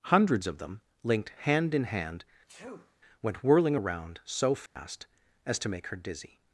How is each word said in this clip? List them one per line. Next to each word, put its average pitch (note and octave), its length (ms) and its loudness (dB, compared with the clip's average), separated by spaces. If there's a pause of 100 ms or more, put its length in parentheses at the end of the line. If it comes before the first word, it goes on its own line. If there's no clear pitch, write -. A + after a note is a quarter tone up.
Hundreds E3+ 420 4
of D#2+ 100 -6
them, F2+ 240 -12 (220)
linked A2+ 260 0
hand D#3 460 0
in C#3 80 2
hand, E2+ 420 -6 (960)
went G#2+ 240 -4
whirling D3 320 6
around E2+ 500 -4
so C3+ 320 0
fast - 500 -14 (400)
as A#2+ 140 -2
to A2 100 -4
make F2+ 180 -6
her G2 100 -8
dizzy. - 420 -10 (160)